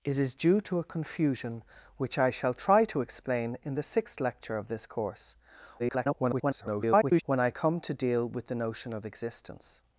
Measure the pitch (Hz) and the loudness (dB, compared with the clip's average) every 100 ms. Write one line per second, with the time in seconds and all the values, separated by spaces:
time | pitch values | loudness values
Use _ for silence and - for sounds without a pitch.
0 | - 139 135 - 165 202 - 175 160 165 | -2 0 -2 2 4 4 2 -4 -2 -6
1 | 156 - 151 127 120 117 - - - - | -6 0 2 2 -4 -10 -14 -20 -20 -6
2 | 131 - 127 - 131 123 - 202 226 147 | -2 2 2 2 -2 0 4 6 6 0
3 | 120 - - 123 117 123 151 139 147 - | -2 -4 -2 0 -2 -4 -4 -4 0 -2
4 | - - 127 - - 107 104 113 - - | -2 -2 -2 -2 -4 -4 -4 -6 -4 -4
5 | 104 - - - _ - - - 120 127 | -4 -4 -14 -16 _ -20 -20 -4 -2 0
6 | 131 143 127 123 143 - 104 104 113 196 | -2 0 0 2 0 -2 -4 0 4 4
7 | 143 170 - 131 123 - 160 170 - 139 | 6 2 2 0 0 2 0 0 -4 -2
8 | 127 120 117 120 - 120 113 113 123 110 | 0 2 0 -6 -6 -4 -4 -6 -8 -8
9 | 107 - 117 - - - - - _ | -8 -8 -6 -6 -10 -14 -16 -16 _